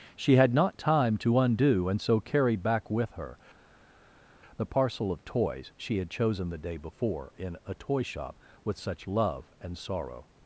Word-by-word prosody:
She 140 -4 +5
had 130 -1 +8
not 150 +9 +3
time 140 -9 +3
to 120 +1 +3
undo, 125 -6 +4
and 100 +3 -1
so 115 -1 +3
carried 120 - +1
back 115 -1 0
with 110 +2 -1
her, 60 -4 -11 1.2
the - - -2
parcel 120 -6 0
of 85 - -6
toys 65 - -3
she - - -3
had 90 -3 -3
chosen 105 -5 -1
the 85 - -8
day 85 +2 -7
before - - -5
in 90 -2 -8
a 95 - -7
toy 140 +6 -2
shop - - -8 0.2
with - - -4
such - - -8
love 105 +1 -1
and 90 -1 -10
sorrow. - - -7
110 Hz, 180 wpm, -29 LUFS, 90-130 Hz, 1.2 s, had